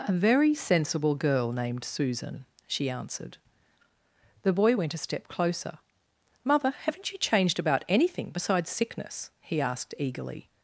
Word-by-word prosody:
"A - - +2
very 245 +12 +5
sensible 160 - +2
girl 135 -5 +1
named 120 0 -4
Susan," 130 0 -4 0.2
she 140 -2 -1
answered. 125 - -7 1.1
The 190 - +4
boy 215 +6 +5
went 170 -9 -1
a - - -5
step 140 - -5
closer. 175 -1 -2 0.6
"Mother, 285 -1 +3
haven't 345 +6 -3
you 390 - -11
changed 190 - +3
about - - +2
anything 305 - +2
besides 175 -1 0
sickness?" 230 0 -4
he 155 - -3
asked 125 -2 -3
eagerly. 125 - -6
170 Hz, 140 wpm, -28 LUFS, 135-230 Hz, 1.1 s, very